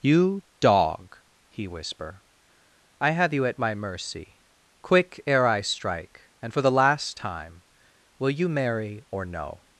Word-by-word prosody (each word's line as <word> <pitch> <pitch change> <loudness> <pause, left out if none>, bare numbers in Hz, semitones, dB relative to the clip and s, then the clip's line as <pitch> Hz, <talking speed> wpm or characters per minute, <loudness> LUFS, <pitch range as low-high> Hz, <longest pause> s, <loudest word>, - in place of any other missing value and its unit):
"You 180 +7 +4 0.2
dog!" - - +3 0.3
he 105 - -9
whisper. 85 +1 -10 0.8
"I 140 - +5
have 170 0 +2
you 135 -2 +1
at 125 - -2
my 115 -3 -1
mercy! 100 -3 -9 0.4
Quick 180 -1 +3
ere 130 -3 +5
I 110 -4 +3
strike, 100 - -5 0.2
and 115 -1 -10
for 145 - 0
the 135 -1 +5
last 135 +2 +3
time! 85 -4 -10 0.6
Will 135 +1 +1
you 175 +6 -1
marry 110 -7 -3
or 95 0 -6
no?" 90 -2 -10
125 Hz, 145 wpm, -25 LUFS, 100-145 Hz, 0.8 s, I